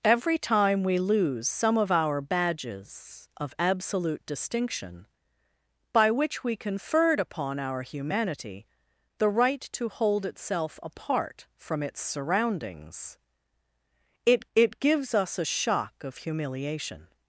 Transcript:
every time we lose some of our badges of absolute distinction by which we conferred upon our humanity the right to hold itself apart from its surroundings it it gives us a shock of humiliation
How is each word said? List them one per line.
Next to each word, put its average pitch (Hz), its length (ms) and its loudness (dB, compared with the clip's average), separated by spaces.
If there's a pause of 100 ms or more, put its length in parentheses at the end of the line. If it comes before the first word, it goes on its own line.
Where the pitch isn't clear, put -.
every 240 360 2
time 196 440 4
we 185 140 2
lose 180 500 2
some 226 300 2
of 208 140 2
our 156 300 2
badges 156 1160 -4
of 147 220 -6
absolute 180 640 0
distinction 135 840 -6 (840)
by 220 180 6
which 277 320 0
we 240 140 -2
conferred 302 640 2
upon 139 400 -4
our 131 220 -4
humanity 143 840 -4 (520)
the 214 100 4
right 247 320 2 (140)
to 233 160 -4
hold 208 360 0
itself 165 560 -6
apart - 680 -4 (100)
from 147 260 -4
its - 160 -8
surroundings 139 1160 -4 (1080)
it 240 300 6
it 220 240 6
gives 285 380 2
us 190 240 0
a 165 40 0
shock - 600 -2
of 135 140 -10
humiliation 143 920 -6 (200)